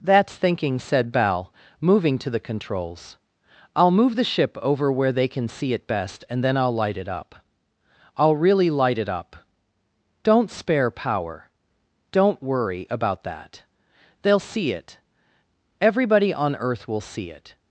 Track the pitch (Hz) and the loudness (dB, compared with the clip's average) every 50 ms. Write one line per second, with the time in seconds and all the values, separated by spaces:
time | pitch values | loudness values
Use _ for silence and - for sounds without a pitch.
0 | - 180 196 202 196 - - - - 180 175 - 160 143 131 123 - - 151 131 | 4 6 6 6 4 2 -4 -2 0 0 0 0 -2 -2 -2 -4 -2 0 0 0
1 | 120 120 117 127 113 101 90 90 92 _ _ _ - _ _ _ 156 170 202 220 | 0 2 0 2 2 2 0 -2 -6 _ _ _ -20 _ _ _ 2 4 4 4
2 | 165 151 131 123 - 143 117 110 - - 113 107 - - 107 92 87 85 87 - | 4 0 -2 -2 -4 -4 -6 -6 -6 -6 -8 -8 -6 -6 -6 -6 -6 -8 -12 -16
3 | - - - _ _ _ _ _ _ _ _ _ _ _ _ 151 175 180 180 202 | -20 -20 -20 _ _ _ _ _ _ _ _ _ _ _ _ 4 4 6 6 4
4 | 240 262 226 233 240 - - - 147 - _ 104 110 135 143 131 143 139 135 131 | 4 2 2 -2 -4 -2 0 0 0 0 _ -6 -2 -2 -2 0 0 -2 0 0
5 | 135 131 123 127 131 131 - 135 120 113 - - 147 131 120 104 _ - 113 101 | 0 0 0 0 -2 -2 -2 -4 -6 -6 -6 -6 -4 -4 -4 -4 _ -4 -4 -4
6 | 92 101 - - - _ 120 127 123 131 135 135 131 127 120 113 107 107 101 98 | -4 -6 -10 -18 -14 _ -6 -2 -2 0 0 0 0 0 0 -2 -2 -4 -4 -6
7 | 92 95 92 85 - _ - - _ _ _ _ _ _ _ _ _ _ _ _ | -8 -8 -10 -10 -12 _ -20 -20 _ _ _ _ _ _ _ _ _ _ _ _
8 | _ _ _ - 147 156 156 147 165 185 202 196 180 170 151 139 131 127 123 110 | _ _ _ 2 2 2 4 4 2 2 4 4 2 0 2 2 0 0 0 -2
9 | 104 101 92 87 - _ - - _ _ _ _ _ _ _ _ _ _ _ _ | -4 -4 -6 -8 -8 _ -20 -20 _ _ _ _ _ _ _ _ _ _ _ _
10 | _ _ _ _ _ 220 214 233 233 - - - - - 160 143 131 117 - - | _ _ _ _ _ 4 4 4 2 0 -8 -10 -4 -2 0 0 0 -2 -4 -6
11 | - 135 110 98 87 82 80 78 - _ _ _ _ _ _ _ _ _ _ _ | -6 -4 -4 -4 -4 -8 -12 -16 -20 _ _ _ _ _ _ _ _ _ _ _
12 | _ _ - 190 196 208 170 - 139 131 135 127 117 98 92 90 92 _ 120 113 | _ _ 2 4 4 4 2 -2 -4 -4 -2 -2 -2 -2 -4 -6 -6 _ -4 -2
13 | 113 104 95 - - 90 82 78 - - - - _ _ _ _ _ _ _ _ | -2 -2 -2 -4 -8 -12 -12 -12 -16 -20 -20 -20 _ _ _ _ _ _ _ _
14 | _ _ _ _ - 208 202 196 - - - 226 185 131 92 82 - - - _ | _ _ _ _ 2 2 2 2 0 -4 -6 -4 -2 -2 -4 -4 -8 -18 -20 _
15 | _ _ _ _ _ _ _ _ _ _ _ _ _ _ _ _ 190 220 196 240 | _ _ _ _ _ _ _ _ _ _ _ _ _ _ _ _ 2 2 2 2
16 | 262 208 214 208 202 196 - - 147 143 139 - 117 127 123 113 - - 110 107 | 0 2 4 4 4 2 0 -2 -2 -2 -2 -2 -2 -4 -4 -4 -6 -6 -6 -6
17 | - - - 117 95 85 80 73 _ - - _ _ _ | -6 -8 -10 -10 -10 -10 -12 -18 _ -20 -20 _ _ _